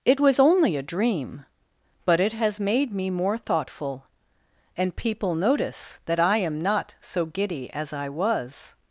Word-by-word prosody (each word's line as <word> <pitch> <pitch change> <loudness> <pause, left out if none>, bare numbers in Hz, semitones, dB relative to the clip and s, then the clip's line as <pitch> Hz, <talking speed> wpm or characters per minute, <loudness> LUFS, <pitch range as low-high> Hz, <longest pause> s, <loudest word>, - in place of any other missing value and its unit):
It 265 +2 +5
was 280 -2 +5
only 315 - +6
a 140 - -2
dream, 170 - -2 0.6
but 170 -1 +5
it 205 +4 +2
has 215 -2 -1
made 235 +6 +1
me 190 -1 -3
more 190 +4 0
thoughtful, 140 - -4 0.7
and 185 -1 -1
people 215 -6 -2
notice 225 - -1
that 165 0 -1
I 185 +6 +5
am 160 -7 -2
not 205 +4 -1
so 175 -2 -3
giddy 160 -5 -4
as 150 0 -6
I 145 -1 -4
was. 150 - -3
185 Hz, 160 wpm, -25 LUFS, 155-220 Hz, 0.7 s, only